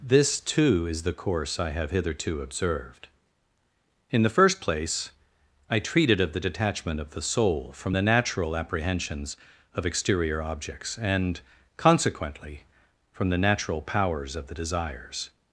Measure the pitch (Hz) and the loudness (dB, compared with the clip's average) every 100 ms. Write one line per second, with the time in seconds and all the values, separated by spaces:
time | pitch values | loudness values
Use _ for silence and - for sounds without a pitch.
0 | 131 135 139 - - - 151 90 85 80 | 6 6 6 -2 -2 4 4 4 2 -2
1 | 85 85 104 85 76 - 85 76 78 92 | -2 -2 -2 -2 -2 -4 -4 -2 0 0
2 | 82 80 - 76 67 - 92 76 - - | -2 -4 -4 -4 -6 -4 -2 -2 -6 -20
3 | - _ _ _ _ _ _ _ _ _ | -20 _ _ _ _ _ _ _ _ _
4 | _ 120 110 - 190 185 - 78 82 - | _ 2 4 6 4 4 -2 -2 -4 -6
5 | - _ _ _ _ _ _ 113 - 170 | -8 _ _ _ _ _ _ -4 0 2
6 | 147 95 90 87 92 - 107 - 90 78 | 4 4 2 0 -4 -2 -2 -2 -4 -6
7 | 73 - - - 107 78 65 - 95 92 | -6 -8 -4 2 2 2 -6 -8 -2 2
8 | 101 117 120 - 82 80 82 82 82 90 | 4 4 2 -4 -2 -2 -4 -4 -2 -2
9 | - 73 71 - - - _ - 87 - | -4 -6 -8 -12 -20 -20 _ -4 -2 -2
10 | - 92 80 78 80 78 - 67 - - | 0 2 0 -2 -4 -6 -8 -12 -12 -4
11 | 107 95 92 85 - _ _ - 165 165 | 0 2 0 -4 -10 _ _ 2 4 6
12 | 113 - 76 - 76 73 _ _ _ _ | 2 -2 -8 -8 -14 -16 _ _ _ _
13 | _ - 95 90 101 101 - 80 - 107 | _ -2 0 4 4 2 0 -4 -2 0
14 | 95 78 69 78 73 76 80 87 82 67 | 0 -2 -6 -10 -10 -8 -4 -4 -4 -8
15 | - - - _ _ | -12 -12 -12 _ _